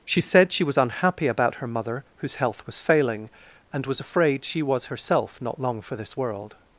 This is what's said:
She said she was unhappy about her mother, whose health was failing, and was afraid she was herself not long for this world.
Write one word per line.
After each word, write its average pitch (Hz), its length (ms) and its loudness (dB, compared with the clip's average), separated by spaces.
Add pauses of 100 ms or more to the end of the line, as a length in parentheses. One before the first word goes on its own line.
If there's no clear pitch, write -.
She - 160 2
said 185 300 6
she - 120 0
was 143 140 2
unhappy 135 500 2
about 120 280 2
her 127 120 -8
mother, 117 380 -6 (120)
whose - 180 -8
health 120 300 -2
was - 160 -10
failing, 117 480 2 (440)
and 135 120 -4
was 135 140 -2
afraid 147 440 2
she - 180 -4
was 139 240 0
herself 120 560 -2
not 120 180 -6
long 123 220 -4
for - 140 -8
this 104 220 -10
world. 107 400 -6 (220)